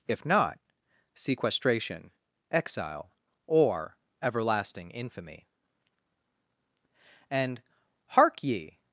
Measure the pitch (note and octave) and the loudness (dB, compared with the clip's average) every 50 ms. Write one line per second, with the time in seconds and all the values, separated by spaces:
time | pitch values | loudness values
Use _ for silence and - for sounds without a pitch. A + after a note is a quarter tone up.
0 | _ - A2+ - - D3 F#3 G#3 C3 D#2+ - - _ _ _ _ _ _ _ _ | _ -4 -4 -4 0 2 2 2 2 0 -4 -12 _ _ _ _ _ _ _ _
1 | _ _ _ - - - C3 - - A2+ - - - C3 A#2 A2+ - - F2+ D#2+ | _ _ _ -6 -2 -2 0 0 0 -2 -2 0 0 2 0 0 -2 -8 -10 -12
2 | D#2 F2+ _ _ _ _ _ _ _ _ - E3 D#3 - - - F2+ D2+ D2+ D2 | -14 -20 _ _ _ _ _ _ _ _ -2 -2 -2 -2 -6 -4 -6 -6 -8 -10
3 | - - _ _ _ _ _ _ _ - D#3+ D#3+ D3+ A#2 F#2+ E2 D#2+ E2+ - _ | -12 -16 _ _ _ _ _ _ _ 2 4 4 4 4 2 -2 -6 -10 -14 _
4 | _ _ _ _ - B2+ A2 A#2 A2+ A2+ A2 G#2 G2+ - - G2 F2 F2 - A#2+ | _ _ _ _ -4 -2 -2 0 0 0 0 0 -2 -4 -10 -12 -14 -12 -10 -10
5 | B2 A#2+ - G2+ F2 D#2 D2+ - _ _ _ _ _ _ _ _ _ _ _ _ | -10 -10 -10 -14 -14 -14 -18 -18 _ _ _ _ _ _ _ _ _ _ _ _
6 | _ _ _ _ _ _ _ _ _ _ _ _ _ _ _ _ _ _ _ _ | _ _ _ _ _ _ _ _ _ _ _ _ _ _ _ _ _ _ _ _
7 | _ - - - _ _ C#3 C3+ C3 B2+ B2+ A#2 _ _ _ _ _ _ _ _ | _ -20 -20 -20 _ _ -2 -2 -2 -2 -6 -10 _ _ _ _ _ _ _ _
8 | _ _ - - D4+ E4+ - - - C#3 A#2 F#2 D#2 - _ _ _ _ | _ _ 6 6 6 6 4 -2 -2 -2 -2 -2 -4 -12 _ _ _ _